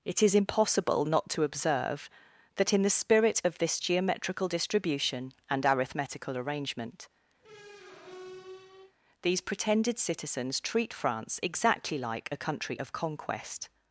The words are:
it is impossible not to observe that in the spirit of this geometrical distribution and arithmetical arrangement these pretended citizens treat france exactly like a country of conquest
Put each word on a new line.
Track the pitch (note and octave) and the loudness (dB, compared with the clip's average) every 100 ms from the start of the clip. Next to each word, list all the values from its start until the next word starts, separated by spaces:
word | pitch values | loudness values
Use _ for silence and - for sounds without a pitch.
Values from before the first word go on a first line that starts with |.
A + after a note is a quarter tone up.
it | - - | -2 4
is | G#3+ | 6
impossible | G3+ G3 - G#3+ - F3 - | 6 4 2 4 4 2 2
not | D3 D#3+ - | 4 2 0
to | - | 0
observe | D3 C#3+ E3 C3+ - D3 - - - _ _ | 0 2 2 2 0 -4 -8 -20 -20 _ _
that | - G3 | 0 4
in | G3+ | 4
the | F#3+ | 4
spirit | - - A3 A3 - | 0 4 6 6 2
of | F3+ - | 0 0
this | E3 - | 0 0
geometrical | - F3+ F#3+ - - F#3 F#3 | 0 2 2 -2 -4 -2 -2
distribution | E3+ - G#3+ F3+ C#3 - B2+ C3 - - | 0 0 0 2 0 -2 -4 -8 -12 -2
and | C3+ C3+ | 2 4
arithmetical | C3+ B2+ D3+ C#3 - - B2+ | 4 2 -2 -4 -6 -6 -4
arrangement | B2+ D3 C#3 - A#2 - - _ _ _ A4 G#4 G#4 G4+ F#4 F#4 F#4 F#4 F#4 F#4 F#4 F#4 F#4+ F#4+ F#4+ _ _ _ | -4 -4 -6 -6 -8 -10 -20 _ _ _ -20 -20 -18 -20 -20 -18 -16 -14 -14 -14 -14 -16 -18 -20 -20 _ _ _
these | F3 F3+ | -2 -2
pretended | - G3+ G#3+ G#3+ A3 A#3 | -4 -4 0 2 2 -2
citizens | - E3 D3 - B2+ C3+ | -4 -4 -4 -6 -4 -4
treat | - A3+ A#3 | -2 -2 -2
france | - C#3 A2+ A2+ - | -2 -2 -2 -6 -6
exactly | F3+ D#3+ A3+ - - D3+ | -6 2 2 2 -2 -4
like | A#2+ A2+ - | -2 -4 -6
a | C#3+ | -6
country | - D3 - B2+ | -4 -4 -6 -6
of | C#3 | -6
conquest | - E3 D3+ - G#2+ - - - _ _ | -4 -4 -4 -6 -6 -6 -12 -14 _ _